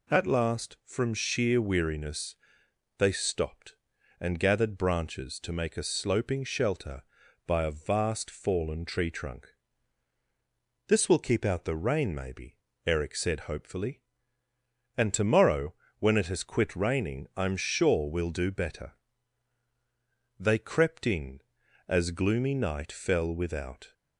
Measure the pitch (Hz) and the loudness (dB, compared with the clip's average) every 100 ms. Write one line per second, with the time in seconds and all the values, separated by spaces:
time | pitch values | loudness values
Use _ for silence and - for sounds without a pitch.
0 | _ 170 185 131 117 117 - - _ - | _ 0 4 2 2 -2 -8 -18 _ -2
1 | 120 107 - - 120 123 104 90 80 78 | -2 -2 -2 0 2 2 4 2 2 -2
2 | 76 76 - - _ _ _ _ _ - | -6 -8 -10 -14 _ _ _ _ _ 0
3 | 98 - - - 78 - - _ _ _ | 0 2 -4 -2 -6 -6 -20 _ _ _
4 | _ _ 87 87 95 104 110 98 90 85 | _ _ -4 2 2 4 0 0 0 0
5 | 80 - 67 - - 85 82 - - - | -2 -8 -10 -10 -6 -4 -4 -6 -6 -4
6 | 101 98 - 135 135 - 117 90 - 65 | 0 0 0 -4 -4 -2 0 -2 -8 -12
7 | _ _ - _ - 82 78 76 - 104 | _ _ -20 _ -2 0 0 -4 -2 0
8 | 110 110 - - - 90 78 80 85 - | 0 -2 -8 -6 0 0 -2 -6 -6 -2
9 | 85 - 71 60 - _ _ _ _ _ | -2 -4 -10 -10 -18 _ _ _ _ _
10 | _ _ _ _ _ _ _ _ - 110 | _ _ _ _ _ _ _ _ 2 2
11 | - 175 - 117 107 87 - 80 98 156 | 6 4 4 2 2 0 -2 -2 0 0
12 | 120 73 65 64 62 _ _ _ - 80 | 0 -4 -8 -12 -16 _ _ _ 0 2
13 | 73 - - 78 - 78 - 92 110 143 | 0 -2 -2 -2 -4 -8 -6 -6 -6 -8
14 | _ _ _ _ _ _ _ _ _ - | _ _ _ _ _ _ _ _ _ 0
15 | 110 - 104 165 165 76 71 _ _ _ | 0 2 4 6 6 4 -4 _ _ _
16 | 104 107 87 92 - - 104 85 104 139 | 4 4 2 -4 -2 0 0 0 0 0
17 | 87 67 - - 95 95 - - 165 95 | -2 -6 -10 -2 0 0 -2 2 4 4
18 | 73 85 85 85 92 98 82 - 69 _ | 0 -2 -2 0 -2 -2 -6 -6 -16 _
19 | _ _ _ _ _ _ _ _ _ _ | _ _ _ _ _ _ _ _ _ _
20 | _ _ _ _ 95 110 - - 160 - | _ _ _ _ 0 0 0 2 2 2
21 | 123 87 67 67 _ _ _ _ - 90 | -2 -2 -4 -14 _ _ _ _ 0 0
22 | 85 87 95 113 135 139 95 73 73 - | 2 0 2 2 0 0 -2 -4 -8 -8
23 | - 87 82 85 85 78 65 67 - _ | 0 0 0 -2 -2 -4 -8 -14 -20 _
24 | _ | _